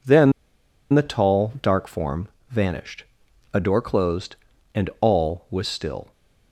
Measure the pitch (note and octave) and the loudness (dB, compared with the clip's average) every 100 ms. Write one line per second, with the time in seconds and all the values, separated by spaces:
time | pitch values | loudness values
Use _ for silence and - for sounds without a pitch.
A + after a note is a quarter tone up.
0 | B2 D3+ C#3 - _ _ _ _ _ C#3+ | 6 6 6 2 _ _ _ _ _ 0
1 | C#3+ - G2 G2 G#2+ C3 G#2+ F#2+ - - | 2 0 2 2 0 -2 0 0 -2 -6
2 | D2+ D2+ G2+ _ _ A#2 G2 D2+ - - | -6 -6 -8 _ _ -2 -2 -4 -12 -20
3 | - _ _ _ _ G2+ F#2 G2+ - A2 | -20 _ _ _ _ -4 0 0 0 0
4 | F2+ F2 - - _ _ _ G#2+ F#2 - | 0 -2 -8 -20 _ _ _ -6 -6 -2
5 | A2+ F#2+ D#2+ F2 _ F#2 E2+ - D#2 B1+ | 0 2 0 -6 _ -6 -6 -8 -8 -10
6 | - _ _ _ _ | -14 _ _ _ _